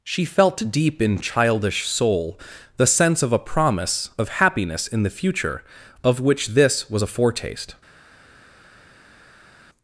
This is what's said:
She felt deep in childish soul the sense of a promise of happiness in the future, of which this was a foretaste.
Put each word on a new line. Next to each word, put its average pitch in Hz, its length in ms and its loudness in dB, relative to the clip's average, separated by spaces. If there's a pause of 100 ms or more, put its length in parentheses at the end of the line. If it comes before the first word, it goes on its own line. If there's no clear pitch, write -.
She - 220 -4
felt 180 460 2
deep 147 300 0
in 107 180 2
childish 110 680 0
soul 90 520 0 (380)
the 131 100 4
sense 165 340 2
of 127 100 0
a 113 80 2
promise 117 800 -2
of 110 100 -2
happiness 98 600 0
in 110 140 -2
the 98 80 2
future, 87 520 -4 (420)
of 123 160 2
which 135 280 0
this 127 420 2
was 104 140 0
a 101 60 0
foretaste. - 680 -4 (2000)